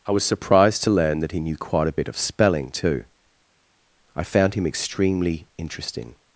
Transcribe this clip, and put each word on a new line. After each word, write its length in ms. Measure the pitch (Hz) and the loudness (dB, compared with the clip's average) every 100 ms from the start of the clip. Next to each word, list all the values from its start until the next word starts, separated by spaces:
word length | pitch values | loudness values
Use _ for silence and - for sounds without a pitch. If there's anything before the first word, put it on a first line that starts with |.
| - | 0
I 40 | |
was 120 | 101 | 0
surprised 600 | - 107 - 95 104 107 | 0 -4 4 6 6 4
to 60 | - | 2
learn 300 | 98 78 78 | 2 2 0
that 140 | 78 | -2
he 80 | 90 | -4
knew 160 | 80 78 | -4 -6
quite 300 | - 82 78 | -2 0 0
a 100 | 78 | -2
bit 120 | - | -6
of 80 | - | -6
spelling, 540 | - - 104 78 65 | -8 2 2 2 -4
too. 360 | - 87 67 - _ _ _ _ _ _ _ _ _ _ - | -4 -2 -2 -6 _ _ _ _ _ _ _ _ _ _ -10
I 80 | |
found 300 | 95 98 95 | 0 2 2
him 120 | 107 85 | 0 -4
extremely 840 | - - - 95 92 87 82 - - | -4 -8 0 0 2 -2 -4 -10 -12
interesting. 580 | 82 - - - 58 58 _ | -12 -10 -10 -12 -14 -20 _